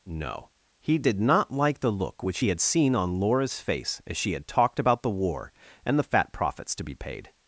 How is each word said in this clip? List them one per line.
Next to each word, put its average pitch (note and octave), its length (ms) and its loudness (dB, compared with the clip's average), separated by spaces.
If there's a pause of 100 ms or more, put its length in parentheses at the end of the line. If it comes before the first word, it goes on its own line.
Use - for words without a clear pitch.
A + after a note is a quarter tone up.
No, D2 440 -8 (300)
he D#3+ 180 0
did A#2+ 220 2
not C#3+ 320 2
like C#3+ 280 0
the B2 120 0
look F#2+ 320 -4
which F#2 160 -2
he A#2 120 2
had F2+ 120 0
seen C#3 340 4
on F2+ 240 0
Laura's B2+ 400 2
face - 480 -4
as E2+ 100 -8
she G#2+ 160 -2
had C#2+ 140 -6
talked - 320 2
about A#2+ 240 2
the B2 60 0
war F#2 440 -2 (320)
and C#3 140 2
the C#3+ 60 2
fat - 260 2
profits - 460 -4
to - 60 -8
be C#2+ 120 -6
paid. A1 360 -10 (160)